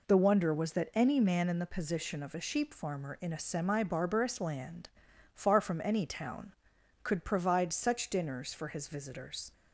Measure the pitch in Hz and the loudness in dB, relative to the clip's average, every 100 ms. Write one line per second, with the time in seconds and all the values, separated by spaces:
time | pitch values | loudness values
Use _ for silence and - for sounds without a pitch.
0 | - 196 196 202 170 156 160 - - 220 | 6 6 8 6 4 0 0 -2 -2 2
1 | 247 285 202 175 175 175 175 - 151 165 | 4 6 4 4 2 0 -2 -4 -2 -4
2 | - 151 139 165 - 294 294 - 156 143 | -4 -6 -6 -8 -4 -2 -4 -6 -8 -6
3 | 139 - 175 160 - 170 180 214 190 160 | -8 -8 -6 -6 -4 -2 0 0 0 0
4 | 175 220 233 - 165 139 135 170 - _ | 0 0 0 -2 -4 -4 -8 -12 -16 _
5 | - - - - 202 208 - 165 - 220 | -20 -20 -20 -2 4 4 4 -2 0 0
6 | 175 - 135 - 202 _ _ _ _ _ | -2 -6 -8 -8 -14 _ _ _ _ _
7 | - 190 - 185 180 180 175 - 240 240 | -2 -2 0 0 2 2 0 0 -2 -2
8 | - 190 160 127 143 - 151 156 - 143 | -2 -2 -2 -6 -10 -10 -8 -8 -8 -10
9 | 139 123 131 - - _ _ | -10 -12 -12 -12 -12 _ _